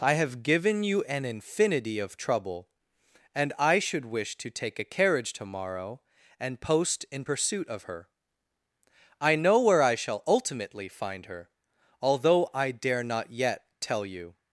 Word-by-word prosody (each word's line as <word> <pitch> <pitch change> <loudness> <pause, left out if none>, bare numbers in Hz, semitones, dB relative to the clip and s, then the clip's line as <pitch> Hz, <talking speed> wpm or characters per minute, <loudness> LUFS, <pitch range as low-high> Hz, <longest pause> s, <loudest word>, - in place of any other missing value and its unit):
I 145 - +6
have 145 -6 -1
given 180 - +3
you 200 -1 +1
an 140 -1 -4
infinity 120 - 0
of 100 -1 -7
trouble, 90 -1 -3 0.7
and 145 +1 0
I 155 +5 +6
should 170 -8 -1
wish 110 -2 -5
to - - -9
take - - -7
a - - -1
carriage 185 - +2
tomorrow, 95 +3 -9 0.4
and 130 -1 -6
post 160 +4 +1
in 135 0 -8
pursuit 140 0 -1
of - - -9
her; 85 - -12 1.1
I 155 +2 +5
know 185 +8 +6
where 215 -7 +6
I 120 - +5
shall 105 -2 -4
ultimately 105 - 0
find 95 -1 -9
her, 85 -2 -13 0.5
although 155 +7 +4
I 135 0 0
dare 125 0 -1
not 115 -1 -4
yet 125 +1 -1 0.2
tell 105 - -2
you." 90 -3 -12
130 Hz, 155 wpm, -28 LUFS, 105-155 Hz, 1.1 s, I